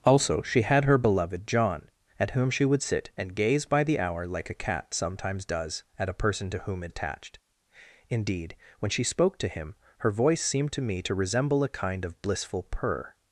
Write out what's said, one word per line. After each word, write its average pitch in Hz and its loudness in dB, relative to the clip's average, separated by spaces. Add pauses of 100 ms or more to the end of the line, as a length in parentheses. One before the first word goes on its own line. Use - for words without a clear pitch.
Also - 6
she - 2
had 143 4
her 139 6
beloved 95 2
John, 104 0 (300)
at 104 0
whom 131 2
she 139 2
would 139 4
sit - -2
and 95 -6
gaze 120 2
by 147 2
the 151 2
hour 87 -2
like 87 -6
a - -6
cat - -4
sometimes 95 -4
does 82 -4 (140)
at 95 -2
a 92 -6
person 101 -2
to 98 -4
whom 92 -6
it 85 -10
attached. - -10 (680)
Indeed, 101 -2 (240)
when 104 -2
she 127 -2
spoke - 2
to 104 -2
him, 78 -8 (240)
her 113 2
voice 131 2
seemed 143 -2
to - -4
me 101 -2
to 104 -4
resemble 127 2
a 135 0
kind 92 -4
of 85 -10
blissful 95 -4
purr. - -4 (160)